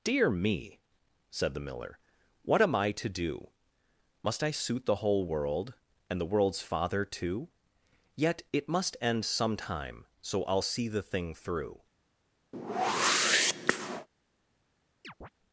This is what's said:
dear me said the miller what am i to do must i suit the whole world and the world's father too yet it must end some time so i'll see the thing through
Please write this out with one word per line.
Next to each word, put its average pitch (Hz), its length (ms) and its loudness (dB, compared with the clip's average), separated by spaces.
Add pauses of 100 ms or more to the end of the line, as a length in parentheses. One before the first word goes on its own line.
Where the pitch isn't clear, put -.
dear 233 280 4
me 101 480 0 (500)
said 78 240 0
the 73 60 -6
miller 65 400 -8 (420)
what 170 200 2
am 190 120 4
i 104 200 2
to - 140 -6
do 87 440 -4 (720)
must - 200 -2
i 151 60 0
suit - 380 -2
the 107 80 4
whole 101 340 2
world 78 480 -2 (380)
and 92 100 -2
the 82 60 0
world's 98 340 2
father 87 440 0
too 98 440 -4 (680)
yet 160 280 0 (100)
it 143 160 0
must 180 320 -2
end 117 240 2
some 110 320 0
time 67 480 -6 (160)
so 98 240 -2
i'll 95 160 2
see 117 280 -2
the 104 140 0
thing 87 300 -4
through 80 480 -6 (3750)